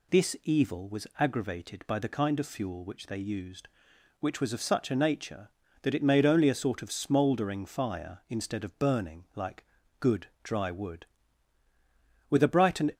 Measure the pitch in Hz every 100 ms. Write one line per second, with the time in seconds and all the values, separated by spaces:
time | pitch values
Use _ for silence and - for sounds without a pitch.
0 | _ 185 180 - - 156 117 87 98 104
1 | - - 147 120 98 87 - 98 - 107
2 | 113 - 147 147 143 - 98 90 90 -
3 | - 98 98 101 92 92 - _ _ _
4 | _ _ 147 - 123 120 - 202 - 131
5 | 156 147 - - 104 _ _ _ 135 135
6 | 139 139 147 160 147 123 139 117 113 -
7 | - 139 143 120 101 98 95 - 127 87
8 | 78 - _ 113 - 110 98 _ 139 127
9 | 85 82 87 - 95 - _ _ _ _
10 | 131 101 - _ - 110 95 87 101 82
11 | - _ _ _ _ _ _ _ _ _
12 | _ _ _ 143 143 170 185 - 151